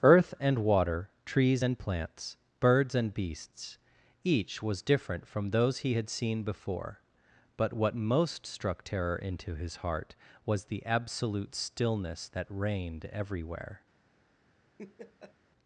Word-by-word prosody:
Earth 180 +1 +11
and 140 -1 +3
water, 95 -4 +3
trees 130 -1 +4
and 125 -1 +2
plants, 90 -6 -5 0.2
birds 125 +1 +6
and 115 -5 +1
beasts, 90 -7 -7 0.5
each - - +1
was 105 -4 -2
different 110 -9 +1
from 100 -2 -4
those 120 +3 +4
he 130 -3 0
had 115 -1 -1
seen 110 -2 -1
before; 100 -5 -6 0.6
but 110 -1 +1
what 110 -1 +1
most 125 +8 +1
struck - - -4
terror 85 -4 -1
into 90 -2 -6
his 85 +1 -7
heart - - -4 0.3
was 105 -3 -1
the 105 -2 -6
absolute 115 -3 -1
stillness 105 -9 -2
that 90 -1 -5
reigned 100 -5 -3
everywhere. 95 -5 -7
105 Hz, 125 wpm, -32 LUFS, 95-120 Hz, 0.6 s, Earth